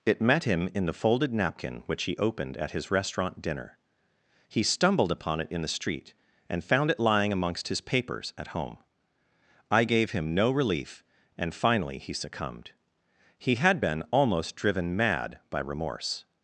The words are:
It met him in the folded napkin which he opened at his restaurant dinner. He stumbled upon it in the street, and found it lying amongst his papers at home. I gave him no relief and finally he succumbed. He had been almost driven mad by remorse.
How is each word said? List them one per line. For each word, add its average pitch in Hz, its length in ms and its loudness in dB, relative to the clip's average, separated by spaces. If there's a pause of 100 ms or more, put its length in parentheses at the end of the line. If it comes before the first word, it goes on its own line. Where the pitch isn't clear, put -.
It - 160 4
met 131 260 4
him 90 280 2
in 95 140 0
the 80 100 -2
folded 123 340 2
napkin 82 540 -4
which 80 180 -4
he - 140 -4
opened 71 400 -2
at 76 140 -4
his 85 180 -6
restaurant 95 500 -2
dinner. 73 380 -6 (680)
He 113 160 0
stumbled 170 480 2
upon 80 280 -2
it 80 120 -4
in 85 100 -2
the 78 60 -2
street, - 480 -6 (340)
and 87 140 -2
found 143 260 2
it - 100 -2
lying 104 320 4
amongst 92 360 -2
his 92 140 -4
papers 120 560 -4
at 78 120 -10
home. 62 280 -6 (920)
I 113 140 6
gave 113 280 2
him 80 220 0
no 104 180 4
relief 107 500 0 (360)
and 85 180 -4
finally 92 420 0
he - 140 -10
succumbed. 62 600 -8 (640)
He 123 180 0
had 156 260 2
been 80 220 0 (100)
almost 117 440 2
driven 90 400 0
mad 80 420 -2 (140)
by 76 80 -2
remorse. 71 680 -6 (180)